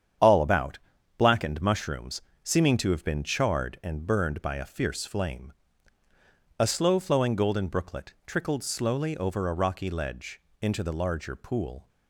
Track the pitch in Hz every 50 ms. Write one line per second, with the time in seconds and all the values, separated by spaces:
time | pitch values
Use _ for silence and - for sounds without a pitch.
0 | _ _ _ _ 104 110 104 85 76 73 98 80 67 69 - - _ _ _ _
1 | _ _ _ - 117 117 117 107 - 78 76 76 87 104 107 - - - 71 62
2 | 58 65 - - _ _ _ _ _ - - 165 165 147 127 - - 98 87 80
3 | - 82 76 73 73 - - - 135 113 85 71 64 62 - - - 87 80 76
4 | 78 95 110 104 90 80 73 - - 73 69 69 67 - - - 135 82 - -
5 | - - - 104 92 85 64 62 64 67 - _ _ _ _ _ _ _ _ _
6 | _ _ _ _ _ _ _ _ _ _ _ - 113 113 - - 165 175 185 185
7 | 185 - 147 135 127 123 117 98 104 101 101 104 98 85 - 95 - - - 67
8 | - - _ _ _ - - 170 - - 151 127 - - - - 120 113 123 139
9 | 151 160 156 - 92 95 92 104 95 87 82 85 95 92 92 - 95 92 85 82
10 | 76 67 62 64 - - - _ _ _ _ _ - 104 104 - 90 82 80 80
11 | 90 90 85 78 - - 65 - - - 127 117 87 64 64 65 - _ _ _
12 | _